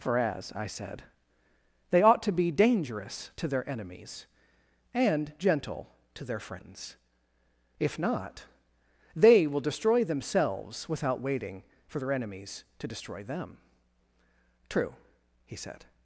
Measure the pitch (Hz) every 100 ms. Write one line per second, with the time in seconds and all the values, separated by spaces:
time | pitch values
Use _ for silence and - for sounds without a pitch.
0 | - 120 113 - - 101 107 - 98 101
1 | - _ _ _ _ _ _ _ _ 180
2 | 214 240 - 175 175 151 226 226 135 107
3 | 98 - - - 156 131 127 127 95 92
4 | 95 - - _ _ _ _ _ _ 240
5 | 247 151 151 - 185 151 - 85 - _
6 | _ - 127 110 - 90 87 98 - -
7 | _ _ _ _ _ _ _ _ 147 -
8 | 180 214 95 - - _ _ _ _ _
9 | _ 160 214 226 156 143 147 - 220 240
10 | 202 147 - 190 139 98 101 - - 160
11 | 143 123 127 135 101 95 - _ _ 151
12 | 131 135 110 95 98 - - _ 127 113
13 | - 92 104 160 98 87 _ _ _ _
14 | _ _ _ _ _ _ _ 175 98 -
15 | _ _ _ _ _ 107 - - - _